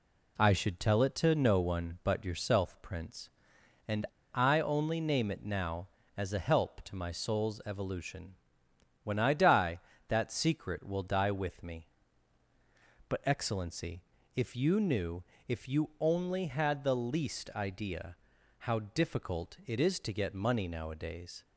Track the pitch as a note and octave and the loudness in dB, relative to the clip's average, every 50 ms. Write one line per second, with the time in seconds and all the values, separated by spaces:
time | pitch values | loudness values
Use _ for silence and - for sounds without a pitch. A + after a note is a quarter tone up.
0 | _ _ _ _ _ _ _ - G#2+ G#2+ G2 - - G#2 F2 - - A2 G#2+ A2 | _ _ _ _ _ _ _ 4 6 6 6 6 2 -2 -4 0 2 4 6 6
1 | B2+ E3 - - - E3 D#3+ D#3 C3+ A#2 - - F2 F2 F2 E2+ E2+ E2+ E2+ - | 4 2 2 2 2 2 4 6 6 6 6 6 4 2 0 0 -2 -4 -8 -4
2 | _ G2+ F#2+ - - F#2 E2+ - - - B2 G#2 F2 - - _ - - F#2 E2+ | _ 0 0 0 -2 -6 -4 -4 2 4 4 4 4 2 -6 _ -12 -8 -8 -8
3 | D#2+ - - - - - _ _ _ _ _ _ _ _ _ _ _ - G#2+ G#2+ | -8 -10 -12 -14 -16 -16 _ _ _ _ _ _ _ _ _ _ _ -2 -2 -2
4 | G#2 - _ _ _ _ - B2 B2 C3+ D3 D#3+ D#3 - D3 D3 D3+ D#3 E3 E3 | -2 -6 _ _ _ _ -2 2 4 4 4 4 2 2 0 0 0 0 -2 -2
5 | D#3+ D3+ D3 C3 A2+ G2+ F#2+ - - G#2 G#2 G2 F2+ E2 E2 E2+ F2+ - _ _ | 0 2 2 2 2 0 -2 -4 -4 -4 -2 -2 -2 -2 -4 -6 -8 -12 _ _
6 | _ _ _ - G2+ F#2 G#2 F#2+ - - D#3 B2+ F#2 - - - - - - F#2+ | _ _ _ -6 -4 -2 -2 -2 2 4 4 4 2 0 -6 -16 -14 -10 -8 -6
7 | F2 F2 E2+ - - - A2 G#2+ G#2+ A2 G#2 - - G#2+ G2+ G2 G2 F#2+ F#2+ F2+ | -6 -6 -6 -6 -4 -2 0 0 0 -2 -4 -6 -8 -8 -6 -6 -4 -4 -4 -4
8 | F2 - - F2 F2 F#2+ F#2 _ _ _ _ _ _ _ _ _ _ _ _ _ | -6 -8 -12 -12 -14 -16 -18 _ _ _ _ _ _ _ _ _ _ _ _ _
9 | _ G#2+ G2+ G#2+ A2+ C3 D3+ D3 F#3 F3 C#3 G#2+ F2+ E2+ E2+ F2 _ - - _ | _ -2 0 2 2 2 4 6 6 8 8 6 4 0 -2 -6 _ -20 -20 _
10 | _ - A2+ A2 A2 - - - - E3 D#3+ - - F#2+ E2+ - - G2 G2 G2 | _ 0 0 0 0 0 -4 0 0 0 0 0 -4 -6 -6 -6 -6 -4 -4 -4
11 | F#2 F#2 G2 F#2+ G2 G#2 G2+ F#2+ G2 E2+ - - - E2+ E2 E2 D#2 _ _ _ | -2 0 0 2 2 2 0 0 -2 -4 -6 -8 -10 -10 -10 -10 -14 _ _ _
12 | _ _ _ _ _ _ _ _ _ _ _ _ _ _ _ _ _ _ _ _ | _ _ _ _ _ _ _ _ _ _ _ _ _ _ _ _ _ _ _ _
13 | - _ - - - C#3 C#3+ - - - G#2+ F#2+ F2 E2+ - - - E2+ E2+ F2 | -6 _ -6 -2 0 0 0 0 0 -2 -2 -2 -2 -4 -6 -6 -8 -8 -8 -10
14 | _ _ _ _ _ _ _ C3 A#2+ - - B2 C3 D3+ F#3+ A3 G#3+ F3+ C3+ G2+ | _ _ _ _ _ _ _ -4 -4 -4 -4 0 2 2 2 2 2 2 0 0
15 | F2 E2+ E2+ F2+ - _ - - _ - A#2+ - - C3 C3 D3+ D#3 - - _ | 0 -2 -6 -8 -10 _ -20 -18 _ -6 -6 -6 -4 -2 0 0 0 -2 -4 _
16 | D3+ D#3+ E3+ F3 F3+ F3+ F3+ F#3 F#3 D3+ A#2+ D3+ D#3 D3 D3 C#3 C3+ C#3 C3 B2 | 0 2 2 2 0 -2 -2 -2 -4 -4 -2 0 0 0 0 0 0 0 0 2
17 | A#2+ A#2 C3 E3+ D3+ - - - - - - G#2+ G2+ G2 F#2+ - G#2+ G2 E2+ D#2+ | 0 -2 -2 -2 -2 -2 -4 -8 -10 -8 -4 -4 -4 -4 -4 -6 -6 -4 -4 -6
18 | - E2+ E2+ _ _ _ _ _ _ _ _ _ - - A#2 A2 G#2+ G2+ _ D#3 | -8 -10 -14 _ _ _ _ _ _ _ _ _ -4 -2 -2 -2 -2 -4 _ 0
19 | E3 - - - - - F2+ E2 F2 - - - - - A2+ A2 D3+ F#3+ F#3 - | 0 0 0 -6 -4 -2 -4 -4 -4 -6 -12 -16 -8 -6 0 2 2 0 0 -2
20 | - - F#2+ G#2 G2 E2 G2 G2 G2 A#2 B2 A2+ F#2+ E2+ E2+ E2 D#2+ D#2+ D#2+ D#2 | -6 -6 -2 -2 -2 -2 -2 -2 0 0 0 0 -2 -4 -4 -6 -6 -6 -6 -8
21 | E2+ E2 E2+ E2+ F2 F2 - - _ _ _ | -8 -8 -8 -10 -12 -14 -16 -18 _ _ _